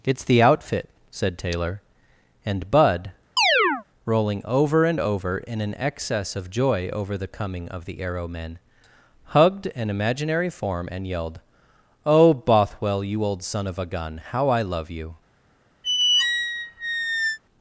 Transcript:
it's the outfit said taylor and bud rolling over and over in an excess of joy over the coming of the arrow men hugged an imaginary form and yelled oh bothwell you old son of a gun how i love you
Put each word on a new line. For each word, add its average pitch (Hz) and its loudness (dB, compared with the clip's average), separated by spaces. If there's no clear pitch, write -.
it's 131 -2
the 120 6
outfit 117 4
said 92 -2
taylor 87 -4
and 98 -4
bud 98 4
rolling 107 0
over 147 2
and 165 0
over 92 -2
in 113 -6
an 104 -4
excess 117 -6
of 90 -8
joy 104 0
over 101 -4
the 95 -6
coming 92 -8
of 87 -10
the 90 -10
arrow 90 -4
men 82 -10
hugged 190 4
an 113 -2
imaginary 143 0
form 90 -4
and 95 -6
yelled 82 -6
oh 160 8
bothwell 107 2
you 101 -2
old 101 -2
son 101 -4
of 95 -4
a 92 -2
gun 82 -8
how 131 -2
i 120 2
love 85 -4
you 80 -10